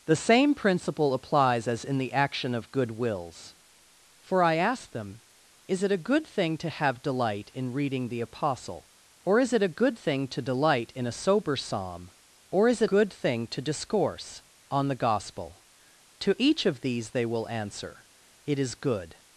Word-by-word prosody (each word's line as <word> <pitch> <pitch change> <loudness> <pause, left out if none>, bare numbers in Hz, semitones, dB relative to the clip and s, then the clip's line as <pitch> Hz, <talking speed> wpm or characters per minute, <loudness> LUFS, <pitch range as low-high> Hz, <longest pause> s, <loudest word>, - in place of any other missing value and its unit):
The 160 - +5
same 255 - +6
principle 175 - +1
applies 130 -3 +2
as 115 -2 -2
in 135 -1 -1
the 125 -2 -4
action 140 -2 +1
of 115 - -7
good 130 -4 -1
wills. 105 -8 -6 0.6
For 185 -1 +1
I 165 -2 +5
ask 230 +10 0
them, 110 -2 -11 0.5
"Is 190 +2 -1
it 200 - +2
a 200 -5 -1
good 300 +5 +3
thing 165 - -1
to 165 +1 -6
have 135 -4 -1
delight 115 -8 -2
in 130 -2 -6
reading 135 -3 -2
the 120 0 -5
apostle, 115 - -5 0.4
or 200 +6 +5
is 255 -2 +2
it 235 - +4
a 195 -7 0
good 245 0 +2
thing 135 - -2
to 135 +1 -6
delight 130 -2 +2
in 125 -1 -5
a 120 -1 -5
sober 190 -8 +2
psalm, 90 -6 -6 0.4
or 205 +7 +5
is 240 -2 +2
it 215 -3 +3
good 200 -1 +4
thing 115 -1 -2
to 140 0 -6
discourse 150 - -2 0.3
on 140 0 +1
the 135 -4 -3
gospel?" - - -2 0.6
To 195 -1 +2
each 305 +4 +4
of 160 -12 +1
these, 120 -4 -4
they 120 -2 -1
will 115 -1 -3
answer, 110 -3 -8 0.4
"It 145 -1 -1
is 125 -5 -2
good." - - -4
140 Hz, 185 wpm, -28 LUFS, 120-190 Hz, 0.6 s, same